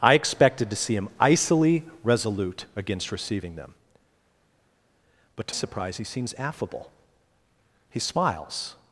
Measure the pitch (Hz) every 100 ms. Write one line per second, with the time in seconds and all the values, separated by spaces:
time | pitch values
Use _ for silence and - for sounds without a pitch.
0 | 117 147 - - 135 - 110 104 - 107
1 | 98 - 131 160 - 160 156 165 160 -
2 | 113 120 113 101 92 90 - 107 95 92
3 | - 92 - 101 87 82 69 _ _ _
4 | _ _ _ _ _ _ _ _ _ _
5 | _ _ _ - - - - - 92 90
6 | 107 131 123 - 139 - - - - _
7 | _ _ _ _ _ _ _ _ _ 117
8 | - - 175 80 - - - - _